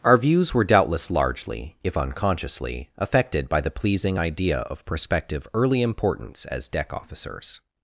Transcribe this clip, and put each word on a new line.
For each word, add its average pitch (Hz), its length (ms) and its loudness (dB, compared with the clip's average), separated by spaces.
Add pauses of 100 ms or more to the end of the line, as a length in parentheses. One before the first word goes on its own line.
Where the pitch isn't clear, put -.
Our 123 140 6
views 165 340 4
were 120 120 2
doubtless 92 480 4
largely, 64 720 -2
if - 120 -2
unconsciously, 67 1000 -2
affected 90 500 0
by 76 140 2
the - 80 -2
pleasing 95 480 0
idea 82 440 0
of - 260 -10
prospective 78 680 -2
early 127 280 2
importance - 640 -2
as - 240 -4
deck 78 240 -4
officers. - 680 -8 (240)